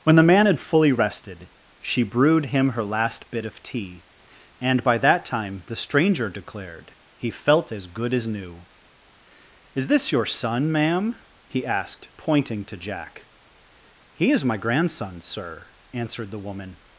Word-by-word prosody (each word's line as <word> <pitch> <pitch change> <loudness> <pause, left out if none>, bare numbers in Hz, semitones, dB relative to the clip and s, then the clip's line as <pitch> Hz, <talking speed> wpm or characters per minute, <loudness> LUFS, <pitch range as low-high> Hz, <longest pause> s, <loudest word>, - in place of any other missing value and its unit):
When 160 0 +7
the 160 - +10
man 190 +6 +8
had 185 -9 +3
fully 155 -3 +4
rested, 100 -6 -2 0.3
she 125 - 0
brewed 140 +7 +3
him 135 0 +2
her 120 -3 -3
last 110 +2 -2
bit 115 -2 -5
of 110 - -11
tea, 95 -8 -9 0.6
and 130 -1 +1
by 120 -3 +4
that 145 +8 +4
time 100 -6 -5
the 115 - -8
stranger 145 - +1
declared - - -13 0.2
he 115 - -5
felt 150 +7 +2
as 100 -5 -8
good 115 +8 -4
as 120 -2 0
new. 90 -6 -9 1.1
"Is 130 -1 -2
this 295 - +3
your - - +2
son, 125 +6 0
ma'am?" 175 +9 +1 0.3
he - - -4
asked, - - -4
pointing 135 -9 -1
to 105 0 -12
Jack. 100 +3 -10 0.9
"He - - +2
is - - +3
my 125 -4 0
grandson, 115 - -1
sir," - - -10 0.2
answered 115 -3 -7
the 110 - -10
woman. 95 -2 -12
120 Hz, 160 wpm, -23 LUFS, 105-150 Hz, 1.1 s, the